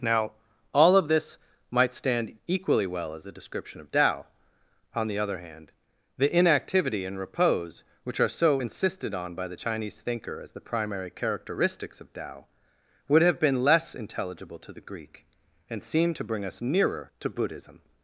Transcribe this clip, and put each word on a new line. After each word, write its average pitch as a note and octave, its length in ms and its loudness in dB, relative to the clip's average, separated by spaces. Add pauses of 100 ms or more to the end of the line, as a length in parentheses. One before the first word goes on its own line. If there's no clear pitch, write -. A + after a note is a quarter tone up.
Now, A2+ 300 2 (420)
all E3 220 8
of F3+ 120 6
this D#3 300 0 (320)
might B2 240 2
stand A#2+ 400 -2 (140)
equally D3 400 2
well E2+ 260 -4
as D#2+ 120 -12
a G2 60 -10
description - 480 -10
of D2+ 120 -14
Tao. G#2+ 340 2 (720)
On A2 120 0
the G#2 120 -2
other G2+ 200 -2
hand, D#2+ 320 -14 (460)
the C#3+ 180 2
inactivity D3 720 2
and F#2+ 120 -6
repose F#2+ 680 0 (200)
which - 160 -6
are A#2 100 4
so D3 320 2
insisted C3 540 -2
on F2+ 220 -6
by F#2 120 -4
the F2+ 100 -8
Chinese A2 480 -4
thinker G#2 380 -6
as D#2 120 -14
the - 80 -10
primary G#2 500 -4
characteristics - 920 -4
of D#2 120 -18
Tao, C#2 320 -10 (640)
would D#3 140 6
have E3+ 180 2
been C3+ 240 2
less D#3 300 4
intelligible F2+ 640 -6
to - 140 -14
the - 100 -14
Greek, E2 420 -14 (460)
and A2 120 -6
seem E3+ 300 2
to C3+ 140 -4
bring G#2 200 -4
us F#2+ 160 -8
nearer A#2+ 600 0
to - 80 -2
Buddhism. D#2 560 -6 (180)